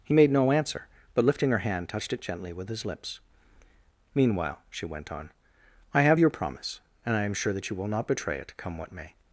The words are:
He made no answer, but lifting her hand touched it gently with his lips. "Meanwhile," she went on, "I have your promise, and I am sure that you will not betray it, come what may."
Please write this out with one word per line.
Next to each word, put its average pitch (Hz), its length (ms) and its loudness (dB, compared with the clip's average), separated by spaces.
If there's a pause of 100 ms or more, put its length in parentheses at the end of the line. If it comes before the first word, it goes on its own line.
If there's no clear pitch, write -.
He - 100 0
made 151 200 8
no 135 200 4
answer, - 360 -2 (280)
but 120 100 4
lifting 139 260 2
her 117 80 2
hand 90 300 -2
touched - 240 -6
it 123 80 -4
gently 90 320 -8
with 92 160 -8
his 110 160 -8
lips. - 360 -8 (920)
"Meanwhile," 95 460 2 (100)
she - 160 -8
went 76 240 -10
on, 78 220 -10 (640)
"I 143 80 6
have 156 180 6
your 165 120 6
promise, - 500 -8 (260)
and 117 100 0
I 104 80 0
am 104 100 -2
sure 101 200 -2
that 95 160 -6
you 101 60 -6
will 95 120 -4
not 107 200 -2
betray 82 320 -4
it, - 180 -16
come 85 200 -8
what 80 140 -12
may." 82 220 -16 (180)